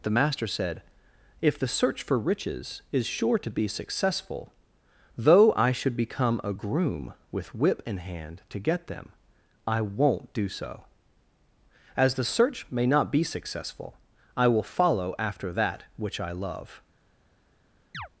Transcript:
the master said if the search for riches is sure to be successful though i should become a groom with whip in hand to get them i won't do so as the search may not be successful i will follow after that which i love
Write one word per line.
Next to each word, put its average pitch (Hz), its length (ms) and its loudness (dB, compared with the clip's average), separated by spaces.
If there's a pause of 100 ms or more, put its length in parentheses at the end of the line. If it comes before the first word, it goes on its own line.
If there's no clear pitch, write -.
the 107 60 -2
master 120 380 2
said 87 360 -4 (580)
if 156 180 2
the 127 80 0
search - 360 -2
for 135 160 0
riches 107 640 -4 (100)
is 127 140 0
sure 233 340 0
to - 100 -4
be 110 180 -2
successful - 880 -6 (640)
though 175 360 8
i 120 180 4
should 127 240 -2
become 117 480 0
a 101 100 -2
groom 101 640 -2 (180)
with 92 220 -6
whip 147 320 0
in 101 120 -4
hand 82 520 -8
to 101 100 -6
get 156 280 -2
them - 240 -12 (540)
i 113 160 0
won't 107 520 0
do 101 140 0
so - 380 -10 (1080)
as 131 180 4
the 127 100 -2
search - 460 0
may 123 160 0
not 131 260 2
be 147 120 2
successful - 760 -8 (380)
i 123 120 4
will 110 160 4
follow 107 540 0
after 101 340 -4
that 101 320 -2 (120)
which 107 240 -6
i 87 120 -4
love 90 500 -8 (1400)